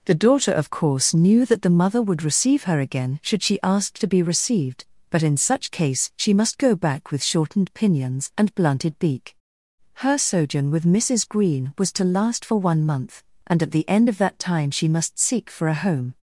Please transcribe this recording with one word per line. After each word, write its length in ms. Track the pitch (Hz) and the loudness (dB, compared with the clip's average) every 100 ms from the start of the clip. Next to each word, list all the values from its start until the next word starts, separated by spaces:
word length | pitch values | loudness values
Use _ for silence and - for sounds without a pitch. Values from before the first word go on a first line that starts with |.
The 100 | - | 0
daughter 360 | 160 220 277 - | 2 4 4 2
of 200 | - 147 | -2 -4
course 420 | - 156 135 - | -2 0 0 0
knew 320 | 165 180 226 | 4 4 4
that 160 | 254 185 | 4 0
the 80 | 185 | 2
mother 320 | 175 190 233 | 2 2 0
would 220 | 208 165 | -2 -2
receive 400 | 147 - 254 277 | -2 0 0 0
her 160 | 185 156 | 0 -2
again 400 | 135 135 127 139 | -2 -4 -4 -6
should 220 | - 208 | -4 -4
she 180 | - 202 | -2 -2
ask 380 | 185 196 196 - | 0 0 -2 -4
to 80 | 180 | 0
be 160 | 185 | 0
received. 600 | 175 170 - 226 131 131 - - _ | 0 -2 0 -2 -2 -8 -20 -20 _
But 100 | 165 | 0
in 160 | 156 143 | 2 0
such 320 | - 269 - | 0 -2 -4
case 400 | - 151 131 - | -2 -2 0 -6
she 180 | - - | -4 0
must 240 | 202 226 - | 2 0 0
go 180 | 269 | 0
back 360 | 190 165 135 - | 2 0 -2 -6
with 120 | 139 | -6
shortened 480 | - 170 151 202 185 | -2 -2 0 -2 -4
pinions 560 | - 214 156 127 131 - | 0 0 0 -2 -6 -6
and 200 | - 208 | -2 -2
blunted 420 | - 160 135 165 - | 2 0 0 -4 -2
beak. 380 | 175 131 - _ _ _ _ _ _ | -2 -2 -10 _ _ _ _ _ _
Her 220 | - 262 285 | -4 -2 0
sojourn 540 | - 185 147 147 143 | 0 0 0 0 0
with 160 | 160 170 | 2 2
Missus 360 | 196 - 233 | 2 2 -2
Green 500 | - 214 196 135 131 - | -2 0 0 0 -4 -4
was 140 | - | -4
to 100 | - | 0
last 400 | 185 190 220 233 | 0 2 0 -4
for 140 | - 220 | -2 0
one 260 | 185 160 | 2 2
month, 400 | 156 139 127 - _ - | 0 -2 -6 -14 _ -20
and 160 | - 165 | -2 0
at 100 | 151 | 0
the 160 | 156 - | -2 0
end 220 | 202 240 | 2 2
of 120 | 196 | 2
that 200 | 190 _ | -2 _
time 320 | 180 170 143 | -4 -2 -2
she 160 | - 160 | -2 0
must 320 | 160 160 - | 0 -4 -4
seek 300 | - 240 - | -2 -2 -6
for 180 | - 160 | -4 -2
a 60 | |
home. 420 | 156 190 139 123 - _ | 0 -2 -2 -4 -10 _